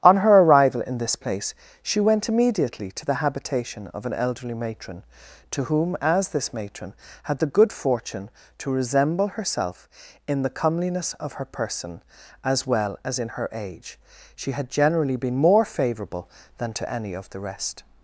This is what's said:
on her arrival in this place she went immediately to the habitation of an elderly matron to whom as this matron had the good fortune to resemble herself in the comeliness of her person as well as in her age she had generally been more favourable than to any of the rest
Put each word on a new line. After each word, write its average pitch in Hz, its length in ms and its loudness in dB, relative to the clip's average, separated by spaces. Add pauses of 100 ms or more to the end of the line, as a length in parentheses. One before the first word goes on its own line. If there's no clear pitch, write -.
on 185 140 8
her 202 220 8
arrival 139 420 6
in 127 160 -6
this 117 180 -4
place - 380 -6 (300)
she - 160 -2
went 208 280 2
immediately 220 640 0
to - 140 -14
the 135 160 -2
habitation 135 720 -4
of 113 140 -8
an 120 60 -2
elderly 120 420 -4
matron 113 480 -8 (480)
to 139 140 -2
whom 160 360 0
as 170 280 2
this - 220 -4
matron 104 440 -10 (280)
had 147 140 -2
the - 80 0
good 208 260 4
fortune 110 600 -4 (260)
to 135 160 -6
resemble 139 540 0
herself 123 600 -6 (400)
in 139 140 0
the 131 80 0
comeliness 175 680 -2
of 151 140 -8
her 135 120 -8
person - 560 -8 (420)
as 131 220 0
well 107 380 0
as 127 160 -4
in 113 100 -4
her 117 220 -6
age 95 480 -12 (360)
she - 180 -6
had 123 180 -6
generally 147 460 2
been 123 200 -4
more 190 300 6
favourable 107 640 -4 (260)
than 113 160 -6
to - 180 0
any 110 220 -4
of 92 160 -8
the 95 120 -10
rest - 440 -8 (200)